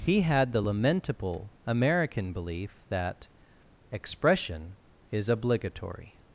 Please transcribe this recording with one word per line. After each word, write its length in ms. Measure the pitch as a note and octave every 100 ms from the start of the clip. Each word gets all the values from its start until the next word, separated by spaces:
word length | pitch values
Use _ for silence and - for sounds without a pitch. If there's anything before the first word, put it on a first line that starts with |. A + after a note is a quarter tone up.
He 180 | - G3+
had 300 | E3 C#3 C3
the 120 | A#2
lamentable 880 | G#2 G2+ B2 F3+ - B2 F#2+ F2 G2+ - -
American 680 | A#2+ C3 F3 D#3 - F#2
belief 480 | F2+ E2+ E2+ G2+ - -
that 400 | F#2+ F2+ - - - - - - _ -
"expression" 840 | G#2+ - - D3 F#3 - E2 D#2+ G2 - - -
is 200 | G#2+ G#2
obligatory. 880 | A2+ A#2+ A#2 F#2 - F2+ F2+ E2+ - -